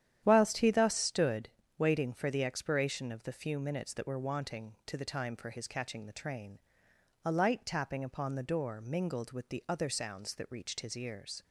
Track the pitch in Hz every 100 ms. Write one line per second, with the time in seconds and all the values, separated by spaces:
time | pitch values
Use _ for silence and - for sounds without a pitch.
0 | _ _ 208 220 214 - 226 220 220 -
1 | - - 147 110 - _ _ - 156 156
2 | 127 120 147 135 127 - - 143 139 -
3 | 127 113 - - 156 147 139 143 - -
4 | - 135 131 143 135 113 110 107 - 139
5 | 135 143 123 117 117 117 - 135 127 117
6 | 107 - 156 127 101 98 _ _ _ _
7 | _ _ 165 165 202 240 - 160 139 135
8 | 131 - 139 135 131 165 131 107 113 165
9 | 180 123 113 127 - 127 - 175 147 -
10 | 113 98 104 - - 120 - - 113 120
11 | 123 101 - - _